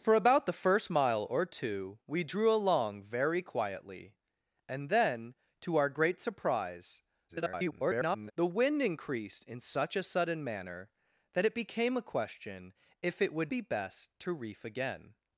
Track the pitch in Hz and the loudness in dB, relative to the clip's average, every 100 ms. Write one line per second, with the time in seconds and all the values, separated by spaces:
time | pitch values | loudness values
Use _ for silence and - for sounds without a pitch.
0 | - 220 214 277 233 170 185 202 - 160 | 6 6 8 6 2 0 4 4 4 2
1 | 131 110 104 131 180 - 117 98 95 104 | 4 2 0 -2 -2 -4 -4 -4 -6 -10
2 | - 160 147 185 220 220 196 156 110 101 | -6 -4 -2 2 4 4 4 4 2 -4
3 | 101 120 147 175 180 123 104 95 98 92 | -6 0 0 0 -2 -2 -2 -4 -10 -14
4 | 92 _ _ _ _ _ - 135 143 214 | -16 _ _ _ _ _ -10 -8 0 2
5 | 202 117 117 - _ _ - 160 143 135 | 2 0 -8 -16 _ _ 0 2 2 2
6 | 160 185 - 196 175 120 90 87 - - | 0 0 -6 -2 0 0 -2 -8 -14 -18
7 | _ _ _ 170 170 175 180 - 151 117 | _ _ _ -4 -4 -2 -4 0 0 2
8 | 160 196 107 - 175 180 262 302 240 160 | 0 -2 -4 0 0 4 2 4 0 -2
9 | - 123 104 - - 123 - 139 143 196 | -4 -4 -4 -12 -12 -10 -4 -2 0 -2
10 | 180 185 170 160 139 104 92 87 98 _ | 0 0 0 -2 -4 -4 -6 -12 -14 _
11 | _ _ _ 180 208 233 220 - 240 254 | _ _ _ 0 0 0 -6 -2 0 0
12 | - 135 107 - 107 95 92 _ _ _ | -2 -4 -4 -8 -12 -12 -14 _ _ _
13 | 180 - 202 156 156 247 214 110 95 - | -6 0 -2 0 -2 -4 -2 -2 -2 -8
14 | - _ - 170 113 101 117 107 131 87 | -16 _ -6 -6 -6 -8 -8 -4 -4 -6
15 | 78 _ _ | -12 _ _